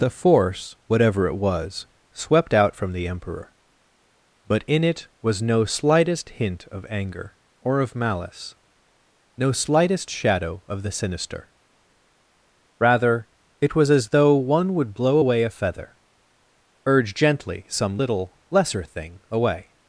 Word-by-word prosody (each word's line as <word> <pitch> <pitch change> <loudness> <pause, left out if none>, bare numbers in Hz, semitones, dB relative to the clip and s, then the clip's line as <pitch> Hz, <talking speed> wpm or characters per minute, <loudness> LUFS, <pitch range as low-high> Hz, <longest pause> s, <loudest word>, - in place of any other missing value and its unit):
The 130 - +3
force, 110 - +2
whatever 110 -4 +3
it - - -4
was, 95 -2 -3 0.3
swept 160 -5 +2
out 105 -1 +4
from 100 -3 -6
the 90 -1 -5
Emperor, 90 0 -10 0.9
but 105 +1 0
in 155 +2 +1
it 165 0 -1
was 110 -1 -1
no 115 -1 +2
slightest 160 - +2
hint 95 -7 -6
of 100 -2 -13
anger 100 -4 -8 0.2
or 135 +2 0
of 130 -5 -3
malice, 110 -8 -6 0.8
no 135 +1 +1
slightest 165 - +1
shadow 90 -2 -1
of 100 -1 -8
the 105 0 -6
sinister. 95 -3 -7 1.3
Rather 120 -1 +3 0.3
it 145 +2 0
was 150 -2 +4
as 130 -7 +4
though 145 +3 +6
one 155 +8 +1
would 140 - -2
blow 130 +6 +3
away 125 -6 +4
a 115 - -1
feather; - - -7 0.9
urge 135 -7 +3
gently 150 +4 0
some 100 +1 -2
little 100 -8 -3
lesser 170 - +2
thing 85 +3 -13
away. 115 0 -2
115 Hz, 140 wpm, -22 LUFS, 100-145 Hz, 1.3 s, though